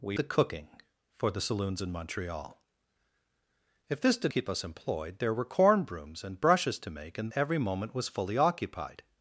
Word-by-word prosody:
We 100 0 -3
the - - +2
cooking - - 0 0.4
for - - -1
the - - -5
saloons 100 -2 -2
in 90 -2 -5
Montreal. 85 -3 -7 1.3
If 145 - -3
this 255 -2 +5
did 165 - -1
keep 125 -4 -2
us 95 - -2
employed, 80 0 -6
there 115 -2 +1
were 125 +2 -2
corn 190 - +6
brooms 80 - -11
and 95 -1 -10
brushes 180 +2 +5
to - - -10
make, 75 +3 -13
and 110 0 -4
every 145 +4 +1
moment 105 -2 -3
was 125 -2 -2
fully 105 +7 -3
occupied. 175 +3 0
100 Hz, 185 wpm, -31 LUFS, 90-145 Hz, 1.3 s, corn